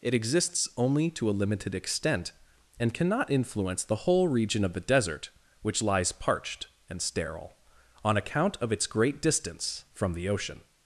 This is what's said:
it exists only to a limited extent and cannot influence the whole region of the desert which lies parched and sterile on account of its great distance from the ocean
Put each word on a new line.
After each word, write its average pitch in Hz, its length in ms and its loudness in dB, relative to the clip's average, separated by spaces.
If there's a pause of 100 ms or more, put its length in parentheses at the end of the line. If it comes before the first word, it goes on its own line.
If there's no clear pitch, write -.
it 120 120 0
exists 123 600 0
only 143 360 2
to 113 180 0
a - 20 2
limited 101 440 -2
extent 95 580 -2 (460)
and 117 140 2
cannot 190 360 0
influence 104 540 0
the - 240 -2
whole 180 200 4
region 113 380 2
of 87 80 -2
the 92 80 -4
desert 98 480 0 (320)
which 107 220 -2
lies 98 280 2
parched - 560 -4 (220)
and 87 120 -8
sterile 80 520 -6 (500)
on 107 140 2
account 160 400 0
of 113 140 -2
its 104 160 0
great 139 340 2
distance - 720 -2
from 92 200 0
the 87 140 -4
ocean 92 340 -2 (240)